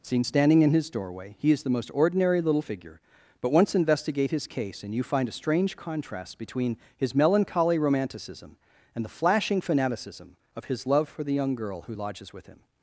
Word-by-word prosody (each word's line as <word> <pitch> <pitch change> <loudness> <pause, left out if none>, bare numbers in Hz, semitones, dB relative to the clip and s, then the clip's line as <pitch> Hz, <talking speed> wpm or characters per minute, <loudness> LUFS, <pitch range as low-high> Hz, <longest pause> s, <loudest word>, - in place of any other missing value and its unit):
Seen 125 -1 0
standing 145 +6 +5
in 150 -2 +6
his 160 0 +2
doorway 95 - -9
he 150 - +3
is 145 - +2
the 135 - -5
most 120 -2 -1
ordinary 180 +4 +3
little 155 -2 +2
figure, 90 - -9 0.4
but 125 - -2
once 180 +7 +5
investigate 155 -5 +1
his 150 -3 -3
case 100 -9 -8
and 105 +1 -8
you 125 - -1
find 130 -1 -1
a - - -8
strange 175 +4 0
contrast 150 - -8
between 120 +1 -4 0.2
his 135 -1 -3
melancholy 170 +1 +3
romanticism 140 -3 -3 0.4
and 115 - -4
the 110 - -11
flashing 195 +3 +2
fanaticism 135 - -3 0.2
of - - -12
his 130 0 -5
love 145 +3 +2
for 150 - -8
the 140 -1 -2
young 135 -1 0
girl 100 -7 -7
who 115 - -10
lodges 105 -3 -9
with - - -17
him. - - -23
140 Hz, 195 wpm, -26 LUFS, 120-160 Hz, 0.4 s, in